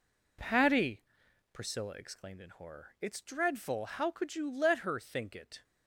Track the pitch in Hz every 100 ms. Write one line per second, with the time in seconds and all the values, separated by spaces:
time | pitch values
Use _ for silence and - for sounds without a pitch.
0 | _ _ _ - - 233 277 269 147 101
1 | _ _ _ _ _ - 117 - 104 98
2 | 95 - 95 92 87 - 85 76 - _
3 | 202 - - 277 349 254 - 113 107 -
4 | 320 - 330 320 294 254 311 311 196 131
5 | - 131 107 90 80 - _ _